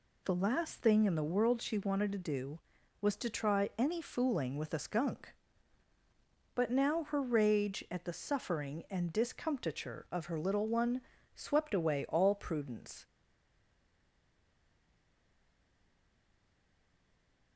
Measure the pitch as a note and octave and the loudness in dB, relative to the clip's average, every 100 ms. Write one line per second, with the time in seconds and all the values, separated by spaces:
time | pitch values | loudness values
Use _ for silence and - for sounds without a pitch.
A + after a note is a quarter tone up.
0 | _ _ - F3+ G3 C#4 E4+ - A3 G#3+ | _ _ -2 0 2 0 -2 2 4 6
1 | G#3 D#3+ D3+ F#3 A3+ A#3 - G#3 G3 G3 | 4 2 2 2 2 2 -2 -2 0 0
2 | G3+ G3 E3+ C#3 C3+ D#3+ _ _ _ _ | 0 -2 -2 -2 -4 -10 _ _ _ _
3 | G3+ - A#3 - G#3+ G3+ G3+ - C#4 F4 | -2 0 -6 -2 0 2 0 0 0 0
4 | - - B3+ F#3 B2+ C#3+ D3+ D3+ - B2 | -6 0 0 2 0 -2 -2 -4 -2 0
5 | E3+ A#2+ - - _ _ _ _ _ _ | 0 -4 -14 -20 _ _ _ _ _ _
6 | _ _ _ _ _ - B3 C4 C#4 E4 | _ _ _ _ _ -2 2 2 2 0
7 | D4 C#4+ B3+ A#3 G#3+ G#3 G#3 G3 - F3+ | -2 -2 2 4 4 4 2 -4 -6 -6
8 | - E3 - C#4 - D#3+ C#3+ D#3 - F#3 | -6 -10 -4 -4 0 -2 -2 -8 -6 -4
9 | F3 G#3 A#3+ - - C#4 E3 - - A2+ | -2 0 -2 -2 -4 -2 -4 -4 -8 -10
10 | - F3 D#3+ D#3+ F3 G3+ A3 A3+ A#3+ B3 | -6 -6 -4 -2 0 0 0 0 0 -2
11 | - - _ - - D4 D4+ F#3+ D#3+ C#3+ | -6 -20 _ -16 0 0 2 0 2 0
12 | C3+ D#3+ F#3+ G3+ - D#3 C#3+ A2+ - - | 0 4 4 2 -2 -4 -4 -10 -12 -18
13 | - _ _ _ _ _ _ _ _ _ | -20 _ _ _ _ _ _ _ _ _
14 | _ _ _ _ _ _ _ _ _ _ | _ _ _ _ _ _ _ _ _ _
15 | _ _ _ _ _ _ _ _ _ _ | _ _ _ _ _ _ _ _ _ _
16 | _ _ _ _ _ _ _ _ _ _ | _ _ _ _ _ _ _ _ _ _
17 | _ _ _ _ _ | _ _ _ _ _